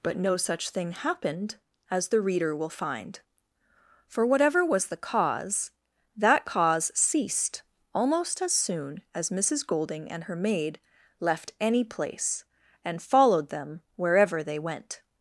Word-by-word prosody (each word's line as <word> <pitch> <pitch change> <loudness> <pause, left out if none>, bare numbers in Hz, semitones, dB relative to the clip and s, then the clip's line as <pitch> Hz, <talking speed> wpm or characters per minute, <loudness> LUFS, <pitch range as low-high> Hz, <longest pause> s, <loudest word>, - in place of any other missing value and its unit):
But 170 - -2
no 185 -1 +1
such 170 -2 -1
thing 175 -3 -5
happened, 210 - -4 0.3
as 185 -1 0
the 225 +2 +3
reader 180 -6 0
will 160 +1 -5
find; - - -7 0.9
for 230 - 0
whatever 290 +7 +5
was 195 - +2
the 170 - -8
cause, 190 +4 -1 0.4
that 215 0 +5
cause 165 -3 +2
ceased 315 -3 +2 0.3
almost 335 +7 +1
as 365 -1 +1
soon 170 - 0
as 165 0 -2
Missus 200 +11 +2
Golding 155 - -4
and 170 0 -9
her 185 - -7
maid 170 -5 -2 0.4
left 165 -1 -2
any 230 +3 +2
place, 230 - -3 0.4
and 170 0 -5
followed 265 - +5
them 150 +3 -9
wherever 180 -2 +4
they 150 0 -5
went. 160 0 -8
180 Hz, 140 wpm, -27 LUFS, 165-225 Hz, 0.9 s, whatever